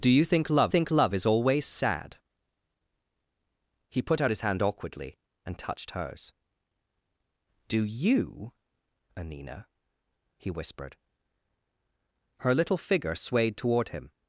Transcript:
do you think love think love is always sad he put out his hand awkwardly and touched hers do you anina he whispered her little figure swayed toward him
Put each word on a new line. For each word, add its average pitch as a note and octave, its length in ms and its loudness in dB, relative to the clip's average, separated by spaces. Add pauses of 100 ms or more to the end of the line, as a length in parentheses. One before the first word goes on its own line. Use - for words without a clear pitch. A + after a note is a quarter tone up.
do B2 80 4
you C3+ 160 8
think D#3+ 240 2
love C3+ 240 4
think E3 240 2
love C3 240 4
is G2 140 0
always B2+ 400 2
sad F2 500 -2 (1700)
he B2+ 100 0
put D#3 220 0
out B2+ 80 2
his A2 100 0
hand G2 220 0
awkwardly C#2+ 540 -4 (300)
and F2+ 140 -8
touched - 320 -8
hers - 400 -8 (1400)
do A2 160 0
you A#2 720 -2 (640)
anina C#2+ 500 -10 (720)
he - 120 -8
whispered D#2 460 -8 (1400)
her C3 180 2
little E3 220 2
figure A#2+ 380 -2
swayed A2+ 420 0
toward A#2+ 320 0
him B2+ 220 -10 (160)